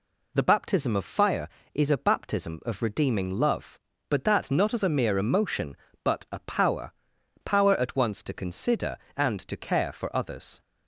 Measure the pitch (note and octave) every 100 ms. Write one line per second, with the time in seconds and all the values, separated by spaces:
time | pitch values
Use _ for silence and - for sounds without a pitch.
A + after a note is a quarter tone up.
0 | _ _ _ C3 C3 G#3 - F3 B2 G2+
1 | - - G3+ G#2+ D2+ _ _ - D3 C#3
2 | - - - G2+ - D#2+ - G#2 A2+ G#2
3 | C#3+ G#2+ F#2 G2 D3 F2 - - _ _
4 | _ C#3+ - G#3 - C#3+ G#3+ A3+ F3+ D3
5 | A#2 G2 G#2+ F3+ G#3+ - D2+ - _ _
6 | C3+ A2+ - G2 - - F3+ D#2+ A#1+ _
7 | _ _ _ _ - G3+ G3+ - B2+ C3+
8 | A#2 G2+ - - F2+ - - A#3 D2+ B1+
9 | _ - C#3+ G2+ - G2+ - E3+ D#2+ -
10 | - B2+ A2+ C2+ - - _ _